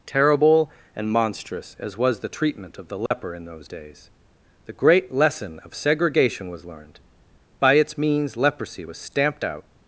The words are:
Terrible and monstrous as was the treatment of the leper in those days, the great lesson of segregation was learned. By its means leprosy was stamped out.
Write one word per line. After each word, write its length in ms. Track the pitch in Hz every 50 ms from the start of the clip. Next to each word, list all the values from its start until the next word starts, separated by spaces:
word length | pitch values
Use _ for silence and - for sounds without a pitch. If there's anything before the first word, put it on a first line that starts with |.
| _
Terrible 640 | - - 139 139 147 147 139 151 156 160 160 156 - - - - _ _
and 160 | 110 107 107
monstrous 640 | 110 117 113 110 104 - - - - 87 - - - -
as 180 | - 107 95
was 240 | 104 123 127 117 98
the 80 | - 107
treatment 480 | - - 156 156 - - 95 85 -
of 100 | - 90
the 100 | - 101
leper 380 | 95 110 - - - - 90 87
in 100 | 87 85
those 240 | 85 82 80 76
days, 440 | - 90 82 76 76 73 - - _ _ _ _ _ _ _ _ _ _ _ _
the 80 | -
great 400 | 110 - 135 151 175 190 185 -
lesson 460 | 131 131 151 147 - - 107 87 80 80 -
of 100 | - -
segregation 760 | - - 147 156 151 175 160 139 156 135 120 - - 98 90
was 140 | 87 82 82
learned. 360 | 87 82 78 76 76 - - - _ _ _ _ _ _ _ _ _ _ _
By 160 | - 131 139
its 240 | 151 151 - - -
means 380 | 151 151 147 147 147 139 -
leprosy 480 | 113 131 143 - - 113 - - -
was 160 | 82 78 82
stamped 480 | - - - _ 139 139 151 147 - -
out. 220 | 90 76 78 - _ _ _ _